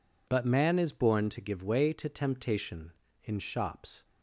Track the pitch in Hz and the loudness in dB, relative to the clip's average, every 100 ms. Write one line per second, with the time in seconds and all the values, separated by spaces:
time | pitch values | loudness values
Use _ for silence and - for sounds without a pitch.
0 | _ _ _ 127 120 131 160 175 170 - | _ _ _ 0 4 4 4 2 0 2
1 | 120 107 104 - 98 95 92 120 151 156 | 4 4 2 -4 -6 -4 0 2 2 0
2 | 151 - 139 127 127 104 - 82 82 - | -8 -4 -2 -2 -2 -2 -2 -10 -12 -18
3 | _ _ - 104 - 127 104 - - - | _ _ -6 -6 -4 -2 -4 -4 -16 -16
4 | _ _ | _ _